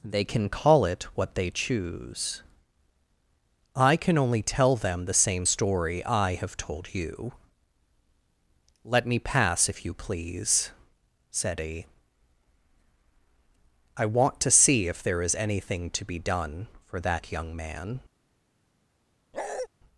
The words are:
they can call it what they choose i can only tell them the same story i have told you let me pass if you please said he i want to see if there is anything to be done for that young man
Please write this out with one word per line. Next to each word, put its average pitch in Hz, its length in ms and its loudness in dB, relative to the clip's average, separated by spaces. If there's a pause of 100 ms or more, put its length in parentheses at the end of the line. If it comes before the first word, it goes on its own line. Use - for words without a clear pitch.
they 104 200 -2
can 101 260 0
call 143 360 6
it 90 180 -4 (120)
what 95 200 -4
they 90 160 -2
choose - 920 -6 (1300)
i 131 200 6
can 170 220 2
only 120 240 2
tell 131 340 4
them 90 300 -4
the 95 80 -4
same 90 320 2
story 90 600 0
i 98 300 2
have - 220 -6
told - 380 -10
you 95 380 -6 (1500)
let 120 220 2
me 120 140 0
pass 101 500 2
if - 160 -10
you 85 80 -4
please 90 760 -4 (600)
said 87 280 -4
he 80 260 -8 (2000)
i 117 80 0
want 120 360 2
to - 100 2
see 117 360 6
if - 160 -6
there 90 180 0
is 90 140 0
anything 95 560 -4
to - 140 -6
be 85 140 -6
done 87 500 -4 (180)
for 95 140 -8
that 87 300 -2
young 80 240 -6
man 82 440 -8 (2000)